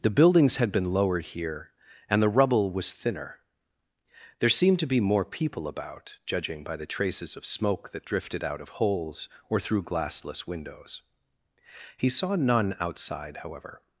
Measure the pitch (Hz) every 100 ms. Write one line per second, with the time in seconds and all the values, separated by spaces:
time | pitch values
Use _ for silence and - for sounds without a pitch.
0 | 117 104 170 175 139 - 117 98 90 95
1 | 98 90 82 82 82 78 - _ - -
2 | _ 107 107 107 135 120 98 92 - -
3 | 117 87 67 - _ _ _ _ _ _
4 | _ - - _ 117 - 185 185 143 127
5 | 98 104 90 - 156 - 76 73 73 73
6 | - - - 92 85 78 73 80 76 -
7 | 98 87 85 - - - 107 95 - 82
8 | - 98 - 82 78 73 73 - 107 98
9 | 80 76 - - _ 107 - 107 87 82
10 | 76 - 76 73 - 85 71 73 - -
11 | _ _ _ _ _ _ _ - - -
12 | 127 - 185 196 127 117 101 92 87 -
13 | - 76 76 73 80 80 - - _ _